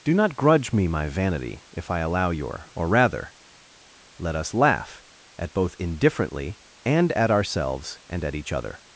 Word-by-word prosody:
Do 155 - +3
not 205 -3 +3
grudge 145 -4 +4
me 100 -5 +3
my 75 -2 -2
vanity, 80 -4 -3
if - - -8
I 90 - -1
allow 85 +2 0
your; 75 -4 -7
or 85 - -3
rather, 120 +5 +3 0.8
let 80 -2 -4
us 80 0 -4
laugh - - +2 0.3
at - - -8
both 90 -2 -1
indifferently, 80 -4 -1 0.2
and 165 +7 +4
at 115 0 +2
ourselves, 65 -10 -1
and 85 -1 -5
at 75 0 -4
each 75 -1 -7
other." - - -6
90 Hz, 170 wpm, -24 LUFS, 80-115 Hz, 0.8 s, grudge